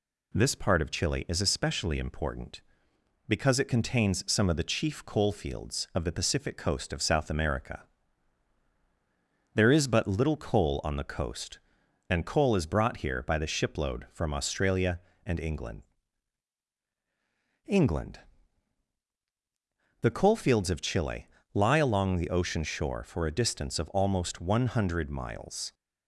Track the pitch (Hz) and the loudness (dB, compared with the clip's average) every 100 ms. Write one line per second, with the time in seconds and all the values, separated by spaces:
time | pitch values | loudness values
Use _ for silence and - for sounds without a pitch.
0 | _ _ _ - 113 - - 87 76 - | _ _ _ 2 2 2 2 2 2 0
1 | 87 67 - 87 98 - 160 - - 67 | 0 0 -2 -2 0 0 -2 -2 -2 -2
2 | 65 - 71 60 60 - _ _ _ _ | -4 -6 -6 -6 -12 -16 _ _ _ _
3 | _ _ - 110 135 127 135 120 - 123 | _ _ -2 2 4 2 2 0 0 2
4 | 104 90 - - 98 78 - - 156 - | 2 0 0 2 2 2 -2 -2 -4 -6
5 | - 110 104 - 71 58 58 - - 90 | -4 2 2 0 -8 -10 -8 -8 -4 -2
6 | 85 87 - 135 - - - 71 - 80 | -2 -2 -2 -2 -4 -4 -2 -2 -6 -6
7 | - 80 - 76 78 65 - - - _ | 0 0 0 0 0 -2 -6 -14 -14 _
8 | _ _ _ _ _ _ _ _ _ _ | _ _ _ _ _ _ _ _ _ _
9 | _ _ _ _ _ 117 110 151 139 110 | _ _ _ _ _ 4 6 6 6 2
10 | 101 98 135 147 - 117 78 69 78 71 | 2 2 2 0 0 2 2 0 -2 -4
11 | - - 62 - - - _ _ _ _ | -6 -6 -6 -6 -12 -16 _ _ _ _
12 | _ 87 - 156 139 101 80 101 110 - | _ -2 0 2 2 2 0 0 0 -2
13 | 73 64 64 78 78 - 123 - 71 62 | -6 -4 -2 -2 -2 -2 -2 -2 -4 -4
14 | - - 78 71 - - 98 95 92 87 | -10 -6 -4 -2 -4 -2 0 2 0 -2
15 | _ _ - 85 80 78 58 53 _ _ | _ _ -6 -4 -4 -6 -8 -12 _ _
16 | _ _ _ _ _ _ _ _ _ _ | _ _ _ _ _ _ _ _ _ _
17 | _ _ _ _ _ _ - 202 127 73 | _ _ _ _ _ _ 0 4 4 2
18 | 55 - - _ _ _ _ _ _ _ | -4 -14 -20 _ _ _ _ _ _ _
19 | _ _ _ _ _ _ _ _ _ _ | _ _ _ _ _ _ _ _ _ _
20 | 117 - 196 226 151 113 87 82 - 98 | 0 4 4 4 4 2 2 -2 -2 -2
21 | 69 58 - _ _ 101 104 156 139 101 | -2 -6 -12 _ _ 0 2 4 4 2
22 | 95 90 85 87 87 85 78 - 73 60 | 2 2 2 0 0 -4 -4 -4 -4 -4
23 | 58 92 80 80 117 - 69 - 80 98 | -8 -4 -2 0 -2 -2 -6 -6 -4 0
24 | 98 95 85 - 87 110 127 120 98 85 | 0 0 -2 -6 0 2 2 0 0 -2
25 | 71 69 58 50 - - - _ _ _ | -4 -6 -8 -10 -12 -10 -12 _ _ _